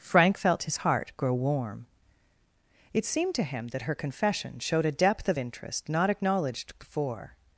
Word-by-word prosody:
Frank 185 +2 +6
felt 180 -4 +2
his 155 - -1
heart - - 0
grow 135 -4 0
warm. 125 -4 -2 1.1
It 220 - 0
seemed 350 +3 0
to - - +2
him 125 -5 -6
that 130 +2 -6
her 155 - -2
confession 155 - -2
showed 160 +6 +1
a 155 - +3
depth 190 +7 +3
of 185 - +2
interest 125 +2 -6
not 170 +5 +2
acknowledged 190 - -1
before. 140 -7 -6
155 Hz, 165 wpm, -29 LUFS, 130-190 Hz, 1.1 s, Frank